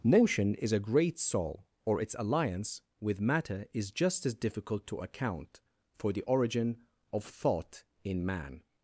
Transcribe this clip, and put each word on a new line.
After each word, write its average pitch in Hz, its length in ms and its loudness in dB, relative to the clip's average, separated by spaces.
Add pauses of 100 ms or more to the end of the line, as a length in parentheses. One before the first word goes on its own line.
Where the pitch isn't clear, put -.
Motion 117 520 6
is 110 160 -2
a 107 80 2
great 139 400 0
soul, 82 480 -4 (180)
or 107 160 2
its - 160 -4
alliance 110 640 -2 (180)
with 104 220 -2
matter 107 520 0
is 101 180 -4
just - 340 0
as 127 80 0
difficult 107 540 -4
to 104 100 -6
account - 640 -6 (360)
for 104 140 0
the 98 120 -2
origin 117 560 2 (340)
of 107 120 -2
thought - 600 -2 (200)
in 92 220 -2
man. 78 360 -8 (220)